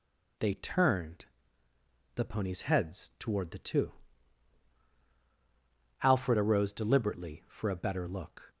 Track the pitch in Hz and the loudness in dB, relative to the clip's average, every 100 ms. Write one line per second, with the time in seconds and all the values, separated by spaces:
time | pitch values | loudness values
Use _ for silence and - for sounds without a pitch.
0 | _ _ _ _ 107 98 - - 175 95 | _ _ _ _ -2 -2 -4 2 2 2
1 | 80 85 - _ _ _ _ _ _ _ | -4 -12 -20 _ _ _ _ _ _ _
2 | _ - 113 110 95 92 - 151 82 90 | _ -4 -2 -2 -2 -4 2 2 2 -8
3 | - _ - 101 87 - - 151 80 - | -16 _ -2 -2 -2 -8 -2 0 0 -8
4 | - _ _ _ _ _ _ _ _ _ | -20 _ _ _ _ _ _ _ _ _
5 | _ _ _ _ _ _ _ _ _ _ | _ _ _ _ _ _ _ _ _ _
6 | 135 131 - 110 104 104 101 - 107 135 | 2 4 4 2 4 4 2 -2 2 2
7 | 107 - 85 78 _ - 104 92 104 92 | 2 -4 -10 -12 _ -6 -4 -2 -4 -4
8 | 87 95 80 - - _ | -6 -6 -10 -14 -20 _